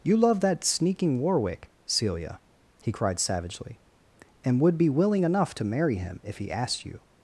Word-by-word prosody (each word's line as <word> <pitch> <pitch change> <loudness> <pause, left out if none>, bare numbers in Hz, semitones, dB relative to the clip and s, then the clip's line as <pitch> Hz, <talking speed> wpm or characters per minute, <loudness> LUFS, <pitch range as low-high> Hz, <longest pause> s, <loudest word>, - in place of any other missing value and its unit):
"You 200 +7 +4
love 230 -2 +5
that 190 -3 +1
sneaking 170 -6 +2
Warwick, 170 +6 -1 0.2
Celia," 85 -7 -1 0.4
he - - -3
cried 95 -2 -2
savagely," 95 +6 -4 0.6
and 125 0 +2
would 170 0 +5
be 170 -2 +4
willing 185 +6 +3
enough 175 +1 +1
to - - -5
marry 125 +5 0
him 90 -1 -9
if 105 0 -11
he 100 -2 -8
asked 120 +2 -3
you. - - -14
135 Hz, 175 wpm, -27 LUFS, -, 0.6 s, love